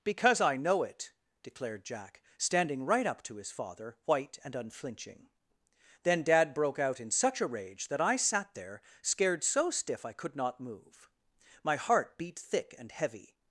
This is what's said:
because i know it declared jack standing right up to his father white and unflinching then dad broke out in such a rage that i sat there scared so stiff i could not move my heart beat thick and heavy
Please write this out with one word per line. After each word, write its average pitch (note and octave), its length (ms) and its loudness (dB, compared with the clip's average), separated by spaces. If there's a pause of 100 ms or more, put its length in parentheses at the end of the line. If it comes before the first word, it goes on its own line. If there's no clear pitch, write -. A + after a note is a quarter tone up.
because A3+ 380 4
i D3 160 4
know E3 260 2
it - 280 -8 (320)
declared A2 420 -10
jack G#2 360 -12 (160)
standing D3 480 0
right A3+ 200 2
up D3+ 180 -4
to A2 120 -12
his G2+ 160 -10
father A2 540 -10
white C#3+ 380 0
and C3 120 -10
unflinching A2+ 760 -10 (760)
then F3 200 2
dad D#3+ 300 6
broke D3 260 0
out C3+ 200 0
in A2+ 120 -8
such C4 300 2
a F#3+ 60 0
rage G2 420 -8
that C#3+ 120 -2
i G#3 140 2
sat G#3 400 0
there G2 260 -12 (200)
scared F3+ 420 2
so E4 260 2
stiff - 360 -4
i A2+ 80 -8
could D3 220 -8
not B2+ 240 -2
move - 480 -14 (560)
my D3+ 120 2
heart F#3 420 2
beat E3+ 220 -8
thick - 380 -4
and A#2 140 -14
heavy A2+ 440 -6 (160)